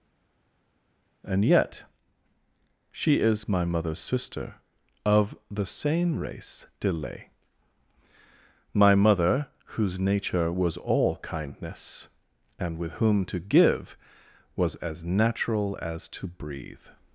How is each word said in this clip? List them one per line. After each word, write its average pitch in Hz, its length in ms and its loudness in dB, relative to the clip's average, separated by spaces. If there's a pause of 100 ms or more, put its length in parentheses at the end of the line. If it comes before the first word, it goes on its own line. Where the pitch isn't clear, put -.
(1200)
And 98 220 0
yet - 400 2 (1040)
she 143 300 2
is 107 280 2
my 90 160 2
mother's 85 340 -2
sister, - 560 -4 (500)
of 104 320 2 (120)
the 104 160 -2
same 165 520 -2
race; - 500 -6 (120)
delay 78 500 -4 (1400)
my 101 220 6
mother, 101 540 4 (160)
whose 92 340 -2
nature 95 520 0
was 87 280 0
all 113 400 0
kindness, - 920 -8 (500)
and 85 180 -4
with 82 160 -4
whom 104 340 2
to 92 120 -4
give 90 580 2 (580)
was 87 220 0
as 80 260 -8
natural 104 800 0
as 82 280 -6
to - 180 -8
breathe." 69 600 -10 (280)